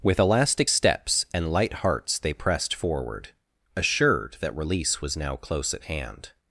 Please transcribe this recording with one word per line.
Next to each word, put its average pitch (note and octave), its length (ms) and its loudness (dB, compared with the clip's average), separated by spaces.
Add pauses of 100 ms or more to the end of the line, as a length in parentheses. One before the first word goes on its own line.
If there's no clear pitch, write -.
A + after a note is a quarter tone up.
With F#2 160 4
elastic A2+ 540 4
steps - 640 2
and E2+ 180 0
light G2 240 2
hearts - 440 -2
they D2+ 160 -2
pressed - 400 -2
forward, B1 540 -4 (460)
assured F#2 640 0
that C2 140 -4
release E2 460 -2
was C#2+ 160 -4
now C#2 200 -4
close - 360 -4
at - 120 -10
hand. C2+ 480 -8 (180)